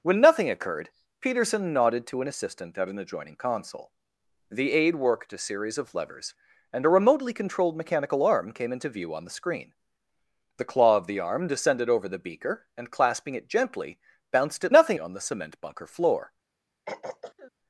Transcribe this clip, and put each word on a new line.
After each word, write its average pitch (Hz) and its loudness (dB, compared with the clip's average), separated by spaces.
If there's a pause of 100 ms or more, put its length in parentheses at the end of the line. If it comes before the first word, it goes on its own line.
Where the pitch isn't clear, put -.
When 185 2
nothing 262 8
occurred, 90 -6 (300)
Peterson 220 0
nodded 120 2
to 127 -6
an 135 -4
assistant 95 -8
at 92 -2
an 98 -8
adjoining 78 -10
console. 110 -6 (580)
The 123 -2
aide 160 4
worked 127 0
a 101 -12
series 107 -6
of 135 -8
levers 76 -8 (400)
and 131 -4
a 165 6
remotely 247 4
controlled 180 -2
mechanical 151 0
arm 120 2
came 120 -6
into 127 -8
view 90 -8
on 80 -8
the 87 -16
screen. 82 -8 (840)
The 127 -6
claw 113 6
of 92 -2
the 101 -4
arm 107 -4
descended 131 0
over 101 0
the 92 -8
beaker 107 -10
and 120 -14
clasping 127 0
it - -10
gently, 101 -4 (320)
bounced 135 0
it 185 2
nothing 277 6
on 85 -10
the 95 -12
cement 82 -8
bunker 80 -14
floor. 156 -2 (1400)